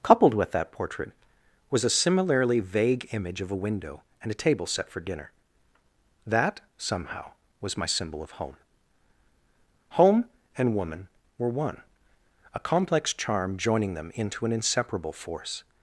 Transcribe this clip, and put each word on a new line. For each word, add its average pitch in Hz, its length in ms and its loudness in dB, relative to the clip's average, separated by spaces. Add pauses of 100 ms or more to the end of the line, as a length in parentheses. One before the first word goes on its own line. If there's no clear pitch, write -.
Coupled - 300 8
with 101 180 0
that 82 200 -4
portrait - 400 -8 (580)
was 120 140 2
a 120 60 2
similarly 139 680 2
vague 110 540 0
image 92 300 -6
of 92 100 -6
a 95 100 -4
window 90 420 -6 (200)
and 113 80 -6
a 104 100 -8
table 101 240 0
set - 240 -6
for 90 120 -10
dinner. 82 300 -10 (920)
That, 117 360 2 (160)
somehow, - 540 -6 (280)
was - 180 -6
my 95 80 -2
symbol 78 380 -6
of 80 80 -12
home. 71 240 -10 (1400)
Home 202 340 6 (320)
and 120 180 2
woman 90 340 -6 (280)
were 120 120 -2
one, 127 320 -6 (720)
a - 60 -6
complex 170 540 0
charm 95 440 -2
joining 110 360 2
them 80 220 -10
into 107 300 -4
an 113 80 0
inseparable 110 600 -2
force. - 500 -10 (200)